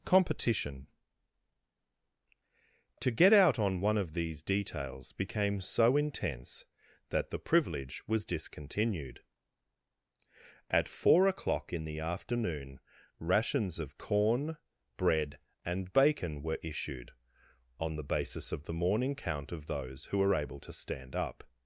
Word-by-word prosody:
Competition 110 - +2 2.1
to - - +3
get 175 - +7
out 185 - +8
on 95 -4 +1
one 105 +2 +3
of 90 -7 -2
these 80 -3 -3
details 85 -9 -3
became 100 +1 -1
so 115 +7 +4
intense 100 - -2 0.4
that - - -1
the - - -3
privilege 65 -1 0
was 110 -1 +1
discontinued. 75 - -3 1.5
At - - +3
four 185 +3 +5
o'clock 195 - -1
in 85 -2 -2
the 80 0 -5
afternoon 80 - -3 0.4
rations 95 0 +1
of 75 -4 -6
corn 120 +10 +1 0.4
bread 75 -2 +1 0.3
and 90 +1 -3
bacon 115 - +3
were 80 0 -2
issued 75 -5 -5 0.7
on 80 -1 -2
the 75 - -4
basis - - -1
of 75 - -4
the 85 - -5
morning 105 +11 +1
count 75 - -4
of 80 -4 -6
those 65 -1 -5
who 100 - -1
were 100 0 +4
able 75 -2 -3
to - - -11
stand 65 -1 -5
up. - - -3
90 Hz, 125 wpm, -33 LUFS, 75-110 Hz, 2.1 s, out